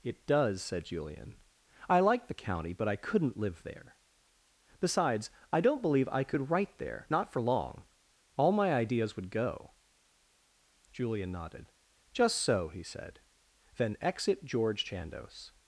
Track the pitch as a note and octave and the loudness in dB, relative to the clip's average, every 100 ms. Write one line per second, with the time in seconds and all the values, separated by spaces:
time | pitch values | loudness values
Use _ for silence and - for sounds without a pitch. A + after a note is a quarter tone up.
0 | B2 G2+ - D3 B2 F#2 - F2+ - E2+ | -6 -8 2 4 4 0 -4 -6 -4 -6
1 | D2+ D2+ - - - _ _ - - F3+ | -6 -10 -14 -16 -20 _ _ -18 2 4
2 | G3 B3 - - - F2 E2 F#2 G#2+ G#2 | 6 2 -2 -8 -4 -2 -4 -2 -2 -2
3 | - G#3+ D3 G#2+ G#2 F2 - - - _ | 0 2 2 0 -4 -4 -12 -14 -18 _
4 | _ _ _ _ _ _ _ - F3+ - | _ _ _ _ _ _ _ -4 0 2
5 | D#3 A2 - - - D#3+ A3 D4 G3 C#3 | 2 2 -2 -16 0 4 4 2 4 4
6 | C3 C3 C3+ D#3 C3+ E3+ G3+ - - A1+ | 4 0 0 -2 0 0 -2 -6 -8 -8
7 | - D#3 G#3 C#3 A#2 B2 B1+ - - _ | 0 0 0 -2 2 2 0 -10 -20 _
8 | _ _ _ - D#3 G#3 G3 C3+ A2 A#2+ | _ _ _ 2 4 4 4 2 2 0
9 | A2 - F#2 G#2+ A#2 - - _ _ _ | 0 -4 -4 -2 -2 -4 -14 _ _ _
10 | _ _ _ _ _ _ _ _ _ - | _ _ _ _ _ _ _ _ _ -6
11 | A#2+ A2 F2+ F2 E2 - - _ _ _ | -4 -2 -4 -6 -8 -12 -18 _ _ _
12 | _ - A#3+ - - G#2 D#2+ F2+ - - | _ 2 2 2 0 0 0 -8 -12 -12
13 | - - _ _ _ _ _ - A#2 G#2 | -12 -16 _ _ _ _ _ -2 -2 0
14 | E3+ - - F#3+ C3+ A#2+ A2 G#2+ - F#2+ | -4 -2 -2 -2 -2 0 0 0 -4 -6
15 | D#2+ - - - - _ | -8 -10 -14 -18 -20 _